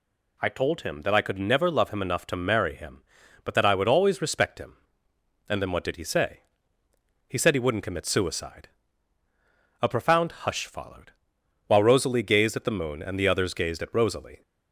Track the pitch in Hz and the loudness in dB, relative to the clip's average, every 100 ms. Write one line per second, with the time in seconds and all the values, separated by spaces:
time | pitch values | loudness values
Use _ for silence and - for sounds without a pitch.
0 | _ _ _ _ 104 - 135 165 92 76 | _ _ _ _ -6 -2 -2 -2 -6 -6
1 | 98 104 - 95 98 135 175 139 101 104 | 0 0 -2 -4 0 0 2 0 0 -2
2 | 92 87 - 92 90 113 87 69 73 67 | -4 -4 -6 -6 0 0 0 -6 -16 -18
3 | _ _ _ _ - 113 101 98 98 151 | _ _ _ _ -4 2 2 2 4 4
4 | 196 185 156 - - - - _ _ _ | 2 0 -6 -2 -2 -2 -18 _ _ _
5 | _ _ _ _ _ 101 95 87 87 82 | _ _ _ _ _ -4 -2 -2 -4 -8
6 | 78 170 - - _ _ _ _ _ _ | -4 -2 -2 -6 _ _ _ _ _ _
7 | _ _ _ 127 165 143 123 110 - 85 | _ _ _ 2 2 4 0 -2 -6 -8
8 | - 123 87 - 67 - - _ _ _ | -2 0 0 -4 -12 -18 -20 _ _ _
9 | _ _ _ _ _ _ _ _ 120 117 | _ _ _ _ _ _ _ _ -2 0
10 | - 165 170 - - - - - - - | 2 2 2 -4 -6 -6 -10 -12 -16 -20
11 | - _ _ _ _ _ _ 104 107 131 | -20 _ _ _ _ _ _ 6 8 6
12 | 135 123 104 104 110 131 - 101 80 73 | 4 -2 4 4 4 0 -4 -4 -6 -8
13 | 92 95 95 92 90 - 85 82 82 113 | -6 0 2 2 -2 -2 -4 -4 -4 0
14 | 110 73 62 - _ _ _ | 0 -2 -14 -20 _ _ _